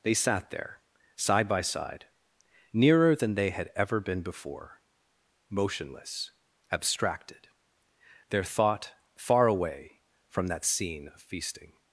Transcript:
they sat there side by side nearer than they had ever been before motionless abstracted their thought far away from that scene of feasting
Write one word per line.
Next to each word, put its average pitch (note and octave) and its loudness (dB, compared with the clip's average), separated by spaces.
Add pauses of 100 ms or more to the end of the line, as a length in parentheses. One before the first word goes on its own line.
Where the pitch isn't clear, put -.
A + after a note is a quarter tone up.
they A2 0
sat A2 0
there - -10 (340)
side G#2 2
by F#2+ 2
side - -6 (680)
nearer D#3 6
than A2 -2
they G2 2
had F2+ -6
ever G2+ 0
been F#2 -4
before D2 -12 (680)
motionless F#2+ -4 (400)
abstracted - -4 (800)
their G2+ 0
thought G#2+ 0 (240)
far B2 6
away E2 -2 (280)
from F#2 -2
that E2+ -4
scene D#2 -4
of - -20
feasting - -12 (200)